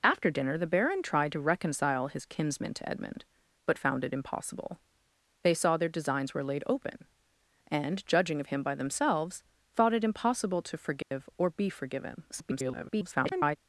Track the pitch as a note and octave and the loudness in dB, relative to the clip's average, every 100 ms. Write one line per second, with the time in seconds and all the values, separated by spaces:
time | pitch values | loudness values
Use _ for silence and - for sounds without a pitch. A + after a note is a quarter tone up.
0 | A3+ F#4 F3+ C#3+ C3+ D#3 E3+ F3+ C4+ G4 | 4 4 2 2 0 0 2 2 2 0
1 | - D3+ D3 D3+ C#3+ F3+ E3+ C#3+ C#3+ C3 | 0 2 2 2 0 2 0 0 2 2
2 | C3+ C3 - - D3+ C#3 - - - - | -2 -4 -8 -2 -2 -2 -6 -6 -6 -6
3 | - - - _ _ _ - C3+ C#3 C3 | -8 -12 -16 _ _ _ -2 0 0 -2
4 | B2+ C3+ - - - - - - _ _ | -4 -6 -6 -6 -6 -10 -10 -12 _ _
5 | _ _ _ _ F3 E3 F3 E3 E3 E3 | _ _ _ _ 2 4 4 4 2 0
6 | D3 C3+ C3+ D3 C#3 C#3+ - C4+ - - | 0 0 -2 -4 -2 -2 0 -2 -2 -12
7 | - _ _ _ _ _ _ D3+ C#3+ F#3+ | -20 _ _ _ _ _ _ -2 0 -4
8 | - E3 F3 D3 C#3 C#3 C#3 C#3 C3+ - | 4 4 4 -2 -2 -2 -2 -2 -4 2
9 | D4 D#3+ E3 - _ _ _ - A3+ A3+ | 2 2 0 -8 _ _ _ 4 4 4
10 | A3 G#3 A#3 B3+ F#3+ F3+ - D#3+ - C#3+ | 0 2 0 0 0 -2 -2 -6 -4 -4
11 | - C3+ - - F3 - G3+ - C3 C3+ | -4 -6 -8 0 0 2 -2 -2 -6 -6
12 | - - - - - C3+ C3 C3 - G#3+ | -6 -12 -14 -14 -6 -2 -2 -4 -2 -2
13 | F#3 - C3 F#4 D3 D3+ | 0 0 0 2 0 0